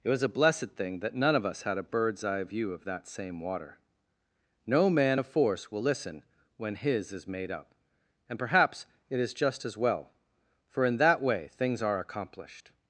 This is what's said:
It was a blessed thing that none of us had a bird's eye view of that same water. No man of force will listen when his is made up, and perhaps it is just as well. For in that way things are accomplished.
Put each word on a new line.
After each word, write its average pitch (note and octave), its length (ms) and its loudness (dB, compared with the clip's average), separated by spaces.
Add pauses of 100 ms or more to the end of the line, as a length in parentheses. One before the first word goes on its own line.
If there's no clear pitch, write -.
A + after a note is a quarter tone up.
It - 60 0
was B2+ 140 2
a C3 60 0
blessed C3+ 420 2
thing F#2 280 -6
that G#2+ 140 -6
none C3+ 220 2
of A2+ 100 2
us F2+ 160 -4
had G2 160 -2
a F#2+ 60 -4
bird's A2+ 400 -2
eye G2 200 -2
view G2 300 -4
of E2+ 120 -12
that F#2 220 -8
same F2+ 320 -8
water. E2 380 -6 (880)
No D#3 240 4
man C#3 300 4
of C3 100 -2
force A2 440 2
will G#2 120 -4
listen G#2 420 -2 (360)
when G#2+ 180 -4
his A2+ 360 -2
is F#2 140 -10
made F#2 240 -6
up, D#2+ 220 -10 (560)
and A#2+ 100 -6
perhaps C#3+ 480 2 (220)
it B2+ 120 -2
is A#2+ 140 0
just C3+ 300 0
as G#2+ 140 -6
well. G#2+ 320 0 (580)
For C3 160 0
in A#2+ 140 2
that D#3 240 4
way G2+ 260 0
things B2 340 -2
are G#2 160 0
accomplished. - 760 -10 (180)